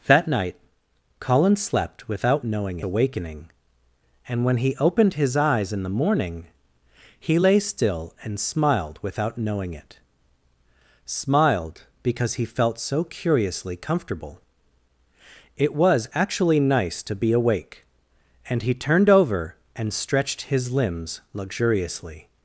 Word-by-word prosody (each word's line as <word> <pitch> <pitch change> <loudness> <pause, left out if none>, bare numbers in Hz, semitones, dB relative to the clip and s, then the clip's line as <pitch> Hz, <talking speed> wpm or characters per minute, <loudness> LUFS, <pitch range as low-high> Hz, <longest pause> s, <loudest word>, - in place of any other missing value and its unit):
That 150 +5 +7
night 95 - -2 0.6
Colin 155 +11 +4
slept 205 - -3
without 120 +7 +1
knowing 100 -6 -4
awakening 90 - -3 0.8
and 120 0 -1
when 125 -1 +2
he 135 +2 0
opened 190 - +4
his 140 -3 0
eyes 140 -10 +2
in 100 -2 -3
the 95 +3 -4
morning 85 - -1 0.7
he 165 +1 +1
lay 190 +3 +6
still 105 - -2
and 105 -2 -7
smiled 110 - 0
without 105 +4 -4
knowing 100 -6 -4
it, 75 - -18 1.1
smiled 135 - +1 0.2
because 120 -1 -1
he 120 - -3
felt 115 0 -1
so 145 +8 -2
curiously 105 - -1
comfortable. 90 - -6 1.1
It 145 +1 +1
was 150 -7 +3
actually 180 -4 +2
nice 130 -11 +1
to 105 - -6
be 115 +3 +1
awake, 115 -7 0 0.6
and 120 -2 -2
he 125 +1 +1
turned 155 +11 +3
over 100 - +5 0.2
and 110 -2 -4
stretched 140 0 -1
his 125 -3 -2
limbs 85 -11 -2
luxuriously. 95 -6 -3
120 Hz, 125 wpm, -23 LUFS, 95-145 Hz, 1.1 s, That